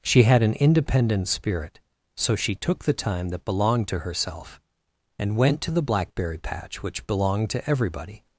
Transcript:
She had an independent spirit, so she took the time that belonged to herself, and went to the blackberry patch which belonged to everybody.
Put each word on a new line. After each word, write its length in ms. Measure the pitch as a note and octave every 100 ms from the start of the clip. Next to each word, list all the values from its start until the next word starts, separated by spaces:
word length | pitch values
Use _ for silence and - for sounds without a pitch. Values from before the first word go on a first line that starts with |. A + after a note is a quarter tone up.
She 220 | - B2+
had 180 | A2+ B2
an 120 | A2
independent 720 | - C#3+ D#3+ D3 C3+ A#2 G2+ F2+
spirit, 520 | - A2 F2 D#2 - _ _ _
so 200 | - -
she 200 | G#2+ -
took 280 | G2 - -
the 100 | -
time 360 | - G#2+ F2+ F2+
that 160 | F2+
belonged 420 | - F#2+ G#2+ A#2+ G#2
to 100 | F2+
herself, 600 | F2+ F2 - D#2+ - - _ _ _ _ _ -
and 200 | G2+ A2
went 240 | C3 D3
to 100 | -
the 100 | E3
blackberry 560 | D3 G2+ F2 - E2+ D#2+
patch 440 | - - - -
which 260 | F#2+ - -
belonged 440 | G2+ G2 G2+ A2
to 200 | B2+ -
everybody. 540 | C#3+ G#2 D#2+ F#2 A2 _